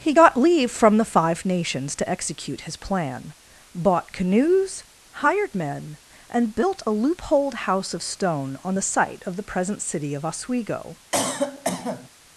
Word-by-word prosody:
He 310 -3 +1
got 330 -4 +9
leave 285 -3 +5
from 215 -3 +6
the 225 - +4
Five 165 -3 +2
Nations 160 -7 -2
to - - -3
execute 160 -6 -5
his 165 - -9
plan, 155 -8 -5 0.4
bought 175 -1 +1
canoes, 290 - +2 0.3
hired 360 +8 +1
men, 150 -3 -6 0.3
and 235 -2 0
built 375 - 0
a 220 - 0
loopholed 280 +3 +1
house 190 -3 -2
of 170 - -7
stone 140 -8 -3
on 190 +1 -3
the 195 - -1
site - - 0
of 195 -3 -7
the 215 - -6
present 195 +1 -4
city 150 -5 -4
of 145 +2 -6
Oswego. 235 +8 -5
195 Hz, 150 wpm, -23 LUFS, 165-250 Hz, 0.4 s, got